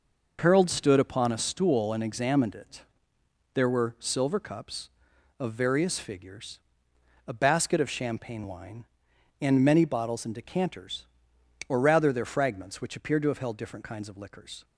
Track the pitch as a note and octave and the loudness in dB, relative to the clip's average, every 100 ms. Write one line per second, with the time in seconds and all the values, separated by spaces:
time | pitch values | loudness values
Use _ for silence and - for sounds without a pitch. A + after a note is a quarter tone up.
0 | _ _ _ - E3 F#3+ F3+ - D3 C#3 | _ _ _ 2 6 6 6 2 4 6
1 | B2+ C3 A#2+ A2+ - - F#3 B2 G#2+ A2 | 4 0 0 0 -4 -2 0 2 0 -2
2 | A2+ G#2 A#2+ C#3+ A2+ G2+ - - _ _ | -4 -4 0 2 2 -4 -18 -20 _ _
3 | _ _ _ _ _ - B2+ B2 A#2 A2+ | _ _ _ _ _ 0 2 2 -2 -4
4 | - C3+ C3+ G3+ - G2+ - - - _ | -6 -2 0 -2 -6 -14 -12 -14 -16 _
5 | _ _ _ _ A#2+ A2+ B2+ C#3 F3+ - | _ _ _ _ -8 -2 0 2 0 -4
6 | - F#2 F#2 G#2 - - _ _ _ _ | -8 -14 -14 -16 -18 -18 _ _ _ _
7 | _ _ - A#2 C3+ E3 - E3+ C3 - | _ _ -14 0 2 2 2 0 0 -2
8 | B2 A2+ - A2+ G2+ F2 F2+ A2+ - _ | -6 -6 -8 -10 -10 -12 -14 -16 -20 _
9 | _ _ _ _ C#3+ C3+ C3+ D#3+ D#3+ A#2+ | _ _ _ _ 2 6 6 6 4 0
10 | A#2 A#2 A#2 A2 - F3+ F#3 F#2+ F#2 - | -4 -6 -6 -10 -6 -4 -4 -6 -12 -14
11 | _ _ _ _ _ _ - B2+ C#3+ D#3+ | _ _ _ _ _ _ -4 2 4 6
12 | D3+ A#2+ A2+ - C3+ F#2+ F#2+ - B2 - | 4 0 -2 -2 -2 -4 -12 -12 -10 -10
13 | - D3+ D3 C3+ B2+ A2 A2+ G#2+ - A2 | -2 0 0 -2 -6 -8 -10 -12 -12 -10
14 | G#2 G2 G2 - - - _ | -10 -12 -16 -18 -18 -20 _